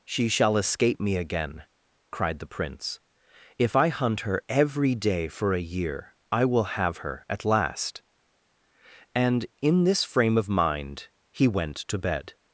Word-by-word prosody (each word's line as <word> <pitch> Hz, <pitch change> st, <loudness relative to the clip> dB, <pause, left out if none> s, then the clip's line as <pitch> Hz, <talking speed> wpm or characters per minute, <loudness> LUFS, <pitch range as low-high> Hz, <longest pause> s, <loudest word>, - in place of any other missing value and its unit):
'She 120 Hz, -3 st, 0 dB
shall 110 Hz, -1 st, +4 dB
escape 115 Hz, +4 st, +2 dB
me 100 Hz, -2 st, 0 dB
again,' 80 Hz, -3 st, -5 dB, 0.5 s
cried -, -, -2 dB
the -, -, -10 dB
prince. -, -, -6 dB, 0.6 s
'If 120 Hz, 0 st, +1 dB
I 160 Hz, +5 st, +6 dB
hunt 120 Hz, -9 st, -1 dB
her 95 Hz, -4 st, -2 dB
every 140 Hz, -2 st, +3 dB
day 100 Hz, -7 st, 0 dB
for 100 Hz, +4 st, -1 dB
a 90 Hz, -, 0 dB
year, 90 Hz, 0 st, -6 dB, 0.2 s
I 120 Hz, +3 st, +3 dB
will 120 Hz, -7 st, +1 dB
have 90 Hz, -4 st, -1 dB
her -, -, -8 dB
at -, -, -6 dB
last.' 110 Hz, 0 st, 0 dB, 1.1 s
And 125 Hz, -1 st, +2 dB, 0.2 s
in 170 Hz, +5 st, +4 dB
this 190 Hz, +2 st, +4 dB
frame 115 Hz, -3 st, +3 dB
of 105 Hz, -3 st, +1 dB
mind 75 Hz, -8 st, -1 dB, 0.2 s
he 135 Hz, -, +4 dB
went 85 Hz, -, -2 dB
to -, -, -4 dB
bed. -, -, -4 dB
110 Hz, 160 wpm, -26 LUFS, 90-125 Hz, 1.1 s, I